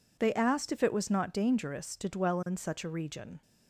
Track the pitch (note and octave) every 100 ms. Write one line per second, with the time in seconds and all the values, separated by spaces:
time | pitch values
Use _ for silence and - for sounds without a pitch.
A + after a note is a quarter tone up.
0 | _ _ A3 - A#3 D4 - C#4 A#3+ G#3
1 | - G3 F3+ G3+ A3 B3+ D3 C#3 - -
2 | F#3+ F#3+ F#3 F3+ F3+ F#3 - D#3 E3 E3
3 | D#3 D#3 - E3+ _ _